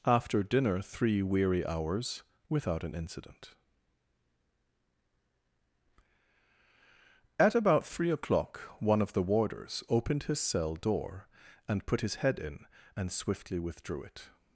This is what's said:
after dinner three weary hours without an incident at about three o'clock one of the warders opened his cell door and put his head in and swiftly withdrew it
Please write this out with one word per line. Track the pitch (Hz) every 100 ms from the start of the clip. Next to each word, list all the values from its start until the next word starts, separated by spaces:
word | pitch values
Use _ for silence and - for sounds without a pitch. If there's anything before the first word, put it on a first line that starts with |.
after | - 120 - 107
dinner | 98 123 123 92
three | - - 120 104
weary | 95 95 95 90
hours | - 82 80 101 123 - _ _ _
without | 151 - 80
an | 82
incident | 85 82 - - - - _ _ _ _ _ _ _ _ _ _ _ _ _ _ _ _ _ _ _ _ _ _ _ _ _ _ _ _ _ _ _ _ _ _ _ _ _ _ -
at | 208
about | 240 208 151
three | - - 170
o'clock | 156 - 90 - - - -
one | 107 107
of | 101
the | 104
warders | 90 107 107 - - - -
opened | 120 - 147
his | - 147
cell | - 92 80
door | 80 110 95 - 92 - _ - - -
and | 101
put | - 120
his | 107
head | - 135 -
in | 76 73 - - -
and | - 92
swiftly | - - 98 - 90
withdrew | 85 - - 73
it | 65 - - _ _